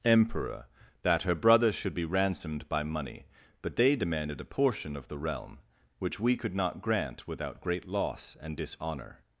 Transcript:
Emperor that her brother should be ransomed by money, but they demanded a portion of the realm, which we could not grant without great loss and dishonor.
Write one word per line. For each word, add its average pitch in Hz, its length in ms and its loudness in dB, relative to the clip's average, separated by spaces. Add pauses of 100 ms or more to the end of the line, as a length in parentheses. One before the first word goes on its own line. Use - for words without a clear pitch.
Emperor 82 600 4 (380)
that 85 200 4
her 90 120 2
brother 113 360 6
should 95 220 -4
be 85 120 -2
ransomed 85 640 0
by 76 140 0
money, 76 420 -6 (360)
but 82 140 -6
they 135 200 4
demanded 78 460 -2
a - 40 -8
portion 120 500 0
of 69 120 -10
the 76 100 -8
realm, 62 420 -6 (400)
which 95 200 -2
we 120 160 2
could 101 200 -6
not 95 260 -2
grant 92 460 -2
without 73 340 -8
great 87 260 -2
loss 90 540 -4
and 78 160 -6
dishonor. 78 640 -6 (180)